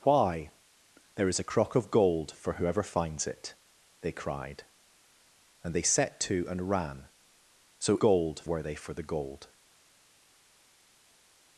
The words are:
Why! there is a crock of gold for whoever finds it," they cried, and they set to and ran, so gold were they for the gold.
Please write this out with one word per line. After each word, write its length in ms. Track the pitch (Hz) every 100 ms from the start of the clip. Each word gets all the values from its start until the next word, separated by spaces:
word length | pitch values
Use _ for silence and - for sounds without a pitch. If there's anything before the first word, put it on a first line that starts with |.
Why! 460 | - 143 101 82 73 _ _ _ _ _ _
there 140 | - 95
is 120 | 87
a 40 |
crock 320 | - - 107
of 160 | 131 104
gold 440 | 117 95 82 78
for 180 | - -
whoever 280 | 85 87 92
finds 460 | 101 - 82 78 -
it," 260 | - - - _ _ _ _
they 100 | 87
cried, 520 | - - 69 67 71 - _ _ _ _ _ _ _ _ _
and 120 | 85
they 80 | 80
set 360 | - - 143 -
to 220 | - 95 87
and 200 | 90 92
ran, 400 | 98 78 67 69 _ _ _ _ _ _ _
so 220 | - 101
gold 440 | 113 92 80 73
were 200 | - 82
they 100 | 76
for 220 | 73 -
the 80 | 80
gold. 460 | 76 78 69 69 - _ _ _ _ _ _ _ _ _ _ _ _ _ _ _ _ _ _ _ _